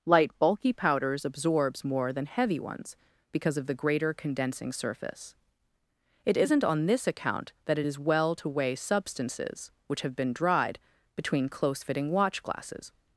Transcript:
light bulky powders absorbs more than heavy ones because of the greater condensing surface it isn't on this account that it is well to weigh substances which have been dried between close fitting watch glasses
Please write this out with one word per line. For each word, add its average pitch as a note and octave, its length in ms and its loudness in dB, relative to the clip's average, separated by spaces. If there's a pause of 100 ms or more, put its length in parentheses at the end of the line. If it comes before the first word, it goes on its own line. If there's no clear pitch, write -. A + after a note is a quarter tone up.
light D#3+ 340 6
bulky G3+ 340 4
powders C#3 520 0
absorbs C#3+ 580 0
more C3 280 -2
than C3+ 140 -4
heavy G#3 340 0
ones - 360 -10 (360)
because D3+ 260 0
of C3+ 100 -4
the C#3 80 -2
greater D3+ 380 0
condensing C3 580 -4
surface - 640 -8 (920)
it G#3 120 4
isn't F#3+ 260 4
on D#3 220 2
this A3+ 220 2
account - 460 -4 (120)
that D3+ 140 2
it D3 80 0
is C#3+ 140 -4
well D#3+ 360 2
to - 140 -6
weigh C3+ 280 0
substances - 960 -4 (140)
which - 160 -4
have C3+ 140 -4
been B2+ 160 0
dried D3 460 2 (380)
between C#3 320 0
close C#3 340 0
fitting C#3+ 300 -2
watch F#3+ 300 0
glasses - 500 -8 (240)